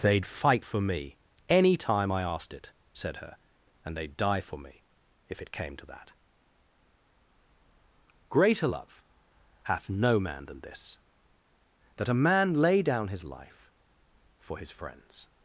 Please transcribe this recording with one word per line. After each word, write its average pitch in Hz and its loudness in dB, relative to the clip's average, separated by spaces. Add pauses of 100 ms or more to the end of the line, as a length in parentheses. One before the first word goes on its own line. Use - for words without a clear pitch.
They'd 101 4
fight 131 2
for - -4
me 85 -4 (320)
any 185 6
time 101 0
I 95 0
asked 82 -4
it; - -16 (220)
said 80 -8
her - -14 (460)
and 82 -8
they'd 76 -8
die 101 0
for - -12
me 69 -20 (440)
if - -10
it - -14
came 71 -8
to - -18
that."" - -18 (2250)
Greater 175 4
love - -6 (600)
hath - -2
no 107 4
man 71 -6
than 69 -14
this, - -12 (1000)
that 107 -2
a 123 2
man 180 4
lay 170 4
down 120 0
his 92 -8
life 67 -16 (680)
for 78 -10
his 82 -12
friends." - -16 (160)